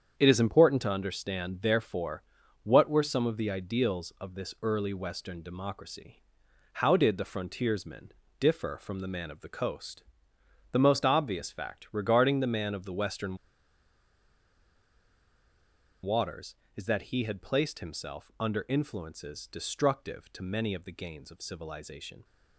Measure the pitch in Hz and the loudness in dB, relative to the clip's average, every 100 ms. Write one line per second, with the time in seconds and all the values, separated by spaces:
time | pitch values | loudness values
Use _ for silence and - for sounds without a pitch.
0 | _ _ 139 117 113 156 160 139 110 98 | _ _ 6 8 6 8 8 6 0 -2
1 | 95 - - 95 90 92 110 113 - 92 | -2 -6 -6 -4 -4 -2 2 2 0 -6
2 | 82 76 _ _ _ _ 104 127 147 151 | -4 -8 _ _ _ _ 6 6 8 2
3 | 147 131 117 110 107 95 90 117 120 90 | 2 0 0 0 -4 -4 -2 0 2 0
4 | 85 - 95 92 92 - 113 107 101 95 | -6 -14 -12 -10 -12 -4 -2 0 -2 -4
5 | 90 87 - 87 82 90 98 95 - - | -6 -8 -10 -10 -10 -8 -8 -8 -12 -16
6 | - - _ _ _ _ _ - 127 180 | -16 -20 _ _ _ _ _ 0 4 6
7 | 131 92 98 98 92 - 120 104 85 62 | 6 4 -4 -4 -6 -2 0 0 -4 -14
8 | - - _ _ 139 160 85 73 - 95 | -18 -20 _ _ 2 2 -6 -6 -8 -6
9 | 95 90 82 71 - - 117 76 - - | -4 -6 -6 -10 -14 -4 -4 -4 -12 -16
10 | - _ _ _ _ _ _ 123 139 139 | -20 _ _ _ _ _ _ 4 4 6
11 | 135 147 139 87 - - 67 - - 107 | 4 2 2 -6 -6 -8 -10 -10 -8 -4
12 | 98 117 131 139 127 113 104 101 95 92 | 4 6 6 4 0 0 -2 -4 -4 -2
13 | 101 - 98 92 _ _ _ _ _ _ | -2 -2 -6 -8 _ _ _ _ _ _
14 | _ _ _ _ _ _ _ _ _ _ | _ _ _ _ _ _ _ _ _ _
15 | _ _ _ _ _ _ _ _ _ _ | _ _ _ _ _ _ _ _ _ _
16 | 95 113 90 - - - _ - 95 104 | 0 0 0 -6 -16 -18 _ -10 -2 -2
17 | - 127 110 101 - 139 156 - 85 - | 0 -4 -2 -6 -2 0 0 -6 -10 -10
18 | 73 73 - _ 113 104 - 139 143 101 | -10 -12 -14 _ -2 -2 0 -2 -2 -8
19 | 80 - 73 76 - 82 - - 143 135 | -10 -10 -12 -12 -12 -10 -8 0 0 0
20 | - - - - 92 107 113 92 90 85 | -8 -12 -14 -10 -6 -2 -2 -4 -8 -12
21 | 87 76 - 82 - 82 80 76 78 71 | -12 -12 -16 -16 -12 -10 -10 -10 -12 -14
22 | - - - _ _ | -14 -16 -20 _ _